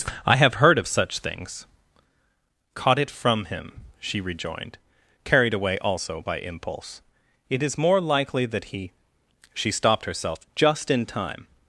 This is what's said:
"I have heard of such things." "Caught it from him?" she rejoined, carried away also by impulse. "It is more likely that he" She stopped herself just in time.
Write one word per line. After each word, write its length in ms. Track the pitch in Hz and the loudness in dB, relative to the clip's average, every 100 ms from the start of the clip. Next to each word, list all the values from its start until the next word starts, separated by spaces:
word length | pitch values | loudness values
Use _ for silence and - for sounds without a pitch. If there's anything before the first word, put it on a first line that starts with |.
| - - | -10 -4
"I 100 | - | 2
have 200 | 123 139 | 6 4
heard 240 | - 151 139 | 6 6 6
of 80 | - | 2
such 320 | - 92 - | 0 0 -4
things." 480 | 85 87 87 - - _ _ _ _ _ _ _ _ _ _ | -8 -8 -12 -14 -18 _ _ _ _ _ _ _ _ _ _
"Caught 240 | - 131 131 | -2 2 2
it 140 | 143 | 0
from 340 | - 123 110 | 0 2 2
him?" 400 | 95 87 80 - - _ | -2 -10 -10 -18 -20 _
she 200 | - 107 | -6 -6
rejoined, 600 | 92 82 85 80 - - _ _ _ _ | -6 -6 -8 -8 -12 -16 _ _ _ _
carried 280 | - 143 117 | 2 4 4
away 240 | 104 98 95 | 0 -2 0
also 460 | 104 92 - 82 | 0 -2 -4 -8
by 180 | - 82 | -4 -6
impulse. 600 | 90 82 - - - - _ _ _ _ _ | -6 -10 -8 -10 -12 -20 _ _ _ _ _
"It 120 | 131 | -2
is 160 | 147 139 | -2 0
more 220 | 160 190 | 2 2
likely 460 | 165 139 135 135 123 | 2 0 0 -2 -2
that 180 | 110 | -4
he" 300 | - 101 92 _ _ _ _ _ _ | -6 -10 -10 _ _ _ _ _ _
She 180 | - 110 | -4 -2
stopped 340 | - 113 110 - | 2 2 2 -2
herself 340 | 87 90 80 _ - | -6 -6 -6 _ 2
just 340 | 151 151 - | 2 2 0
in 160 | 131 113 | 0 0
time. 420 | 113 90 - - _ | -4 -6 -8 -18 _